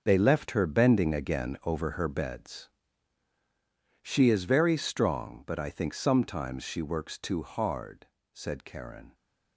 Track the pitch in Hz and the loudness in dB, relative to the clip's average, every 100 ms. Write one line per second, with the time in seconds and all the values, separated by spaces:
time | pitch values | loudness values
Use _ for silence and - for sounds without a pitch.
0 | - 95 110 147 - 113 85 76 123 107 | 4 6 6 4 0 0 2 4 6 6
1 | 80 76 69 73 62 - - 78 78 78 | 4 0 -2 -4 -4 -6 -4 -2 -4 -2
2 | 80 71 67 62 - - - _ _ _ | -4 -2 -6 -8 -14 -20 -20 _ _ _
3 | _ _ _ _ _ _ _ _ _ _ | _ _ _ _ _ _ _ _ _ _
4 | - - 123 104 90 135 170 160 - - | -4 4 6 4 2 2 4 0 -2 0
5 | 104 69 55 - - 78 73 - 78 - | 2 0 -6 -14 -8 -6 -6 -4 -4 0
6 | 143 131 - 87 65 65 - 90 73 80 | 2 2 2 -4 -6 -8 -8 -8 -4 -6
7 | - - - 90 71 - 107 67 53 50 | -6 -14 -6 -4 -4 -4 -4 -4 -8 -18
8 | - _ _ - - 71 - 69 60 55 | -20 _ _ -12 -8 -8 -10 -14 -12 -14
9 | 55 _ _ _ _ | -20 _ _ _ _